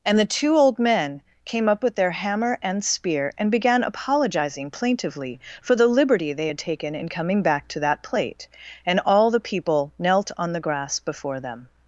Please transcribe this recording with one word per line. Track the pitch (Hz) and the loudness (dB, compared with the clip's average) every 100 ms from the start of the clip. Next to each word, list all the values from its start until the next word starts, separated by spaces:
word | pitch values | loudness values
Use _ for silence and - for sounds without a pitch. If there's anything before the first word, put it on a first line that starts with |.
And | 202 214 | 4 2
the | |
two | 214 - 294 311 | 2 0 2 6
old | 277 233 | 6 4
men | 240 220 143 143 _ _ | 2 2 0 -8 _ _
came | - 226 220 | -6 0 2
up | 208 | 2
with | 247 | 0
their | 214 180 | 2 0
hammer | 175 202 208 240 247 | 0 -4 -2 -2 -2
and | 190 196 | -4 -4
spear | - - 185 151 139 - | -4 -4 -2 -2 -2 -2
and | 214 | 0
began | 226 240 247 | 2 2 2
apologizing | 226 - - 285 254 165 147 139 139 | 0 -6 -2 0 2 0 -2 -6 -12
plaintively | - 240 254 160 143 131 120 - - | -6 -4 -2 -4 -6 -10 -12 -16 -16
for | - | -2
the | 240 233 | 4 4
liberty | 240 285 208 151 | 4 4 2 0
they | 143 | -4
had | 156 147 | -4 -4
taken | - 156 151 | -6 -6 -6
in | 156 165 | -6 -6
coming | 165 170 202 | -4 -2 0
back | 165 143 _ | 2 0 _
to | 156 | -4
that | 147 147 | -2 -2
plate, | - 240 131 - - - - - | -2 -4 -4 -8 -20 -20 -20 -8
and | 175 180 | -2 0
all | - 202 226 | 4 4 6
the | 233 | 2
people | - 190 170 151 143 - | -2 -4 0 0 0 -2
knelt | 175 190 202 - | 2 2 0 -6
on | 175 | -4
the | 170 | -4
grass | 156 147 139 - | -4 -4 -4 -6
before | - 147 143 135 | -8 -8 -8 -6
them. | 127 117 123 _ | -8 -12 -16 _